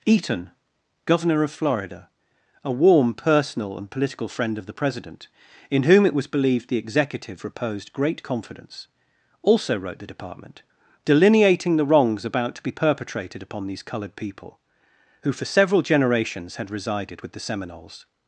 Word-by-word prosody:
Eaton, 200 - +1 0.6
Governor 165 -2 +2
of 150 - -3
Florida, 120 - -4 0.6
a 135 - -2
warm 140 -3 +5
personal 145 -11 0
and 100 0 -12
political 135 -4 -4
friend 110 -1 -4
of 105 - -10
the - - -13
President, 135 -4 -6 0.4
in 135 -1 +1
whom 190 +6 +8
it - - -1
was 140 -2 -1
believed 130 -5 0
the 125 - 0
Executive 115 +7 -3
reposed 105 -4 -8
great 145 +4 -2
confidence, 120 -6 -9 0.6
also - - +3
wrote - - -10
the - - -14
department, - - -16 0.4
delineating 180 +1 +6
the 150 - +2
wrongs 120 -8 +3
about 120 +1 -3
to - - -15
be - - -4
perpetrated 115 - -3
upon 100 0 -9
these 95 -1 -9
colored 105 -4 -9
people, 100 -3 -12 0.6
who 140 - -1
for 130 - -8
several 195 0 +4
generations 120 - 0
had 100 - -9
resided 105 -1 -6
with - - -14
the - - -13
Seminoles. 90 -6 -10
130 Hz, 155 wpm, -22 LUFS, 105-155 Hz, 0.6 s, whom